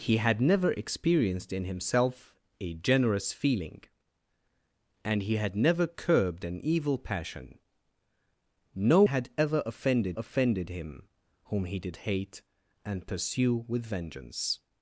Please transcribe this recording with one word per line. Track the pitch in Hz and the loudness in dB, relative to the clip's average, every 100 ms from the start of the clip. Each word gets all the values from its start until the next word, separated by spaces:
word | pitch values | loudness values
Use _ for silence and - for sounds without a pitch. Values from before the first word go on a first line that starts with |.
He | - 110 | 2 2
had | 113 107 | 2 2
never | 135 196 180 | 2 4 2
experienced | - - - 165 170 101 92 - | -2 -6 -2 2 2 2 -2 -4
in | 95 | -4
himself | 92 92 - 123 127 127 - _ _ _ | -4 -4 0 2 2 -2 -20 _ _ _
a | 90 | -8
generous | 82 123 135 123 101 - | -2 2 4 4 2 -2
feeling, | - 143 113 80 - - _ _ _ _ _ _ _ _ _ _ _ | -2 0 0 -2 -10 -20 _ _ _ _ _ _ _ _ _ _ _
and | 107 107 | -2 -2
he | 98 | 0
had | 110 104 | 0 0
never | 98 139 170 | 2 2 2
curbed | 165 - - 151 95 85 | -2 -2 2 4 4 -2
an | 87 87 | -6 -4
evil | 147 165 147 131 | -2 0 0 -2
passion. | - 95 82 76 64 - _ _ _ _ _ _ _ _ _ _ _ | -2 -6 -6 -10 -14 -18 _ _ _ _ _ _ _ _ _ _ _
No | 95 107 170 | 0 4 6
had | 208 131 120 - | 6 4 -2 -2
ever | 151 151 113 | 0 0 -2
offended | - 135 127 95 87 | -2 2 2 2 -4
offended | - - 127 95 90 | -2 0 2 2 -2
him, | 90 78 71 - _ _ _ | -6 -8 -12 -18 _ _ _
whom | _ 104 | _ -2
he | 90 95 | -2 -4
did | 92 82 | -6 -6
hate, | - 98 98 - _ _ _ _ 104 | -4 -4 -4 -12 _ _ _ _ -8
and | 95 - | -6 -6
pursue | 92 - - 127 117 117 | -6 -4 0 0 0 -2
with | 120 | -6
vengeance. | 117 95 82 - 60 - - - _ _ | -4 -6 -6 -10 -12 -10 -6 -6 _ _